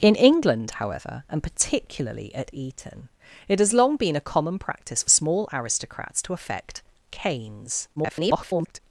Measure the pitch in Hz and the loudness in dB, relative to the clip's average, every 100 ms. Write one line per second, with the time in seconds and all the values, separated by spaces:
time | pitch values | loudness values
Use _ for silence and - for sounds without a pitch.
0 | 214 214 254 330 220 113 110 - 104 - | 6 8 8 8 4 2 -2 -4 -6 -6
1 | - 120 - 156 - - - 285 - - | -8 -12 -6 -4 -4 -2 0 0 -4 -8
2 | 120 110 104 - - 143 131 - - - | -8 -8 -10 -10 -10 -10 -10 -12 -16 -16
3 | 135 _ - - - 196 202 240 254 294 | -20 _ -20 -20 -2 2 4 6 4 4
4 | 196 147 - 165 151 190 - - - 120 | 0 0 0 -2 0 -6 -8 -10 -6 -4
5 | - - 151 180 214 135 117 - - - | 2 2 2 0 -2 -6 -4 -6 -6 -10
6 | - - - 175 - 101 - - _ _ | -8 -8 -6 -8 -6 -8 -10 -20 _ _
7 | _ - 196 131 110 104 107 - - 151 | _ -6 -4 -4 -8 -14 -8 -8 -8 -6
8 | 156 - 180 285 - 180 165 - _ | -4 -2 0 0 -2 -4 -4 -10 _